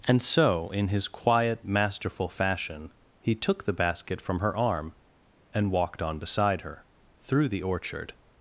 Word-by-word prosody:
And 125 Hz, 0 st, +7 dB
so, 125 Hz, -, +4 dB
in 100 Hz, +1 st, 0 dB
his 100 Hz, 0 st, 0 dB
quiet, 115 Hz, -1 st, +2 dB
masterful 100 Hz, -2 st, -1 dB
fashion 85 Hz, -4 st, -3 dB, 0.3 s
he 115 Hz, -, +2 dB
took 195 Hz, -, -1 dB
the 105 Hz, -, 0 dB
basket 85 Hz, -1 st, -1 dB
from 90 Hz, -2 st, -3 dB
her 105 Hz, +1 st, 0 dB
arm, 105 Hz, -10 st, -1 dB, 0.6 s
and 105 Hz, -2 st, +1 dB
walked 90 Hz, -2 st, -1 dB
on 80 Hz, -1 st, -3 dB
beside 100 Hz, +1 st, +2 dB
her, -, -, -13 dB, 0.4 s
through 140 Hz, +2 st, +2 dB
the 95 Hz, -5 st, -4 dB
orchard. 95 Hz, -2 st, -5 dB
100 Hz, 155 wpm, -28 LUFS, 90-115 Hz, 0.6 s, And